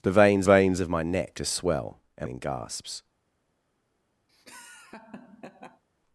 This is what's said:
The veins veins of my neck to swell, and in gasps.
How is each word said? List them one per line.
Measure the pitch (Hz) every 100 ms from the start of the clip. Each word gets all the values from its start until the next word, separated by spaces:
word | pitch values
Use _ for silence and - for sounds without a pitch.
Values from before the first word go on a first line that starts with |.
The | 104
veins | 95 101 98
veins | 95 98 95 90
of | 85
my | 85
neck | 82 92 - -
to |
swell, | 71 - 87 73 53 - _ -
and | 69
in | 64
gasps. | 71 64 55 - - - _ _ _ _ _ _ _ _ _ _ _ _ _ _ - - - - - 208 220 202 - - 269 - - _ _ _ _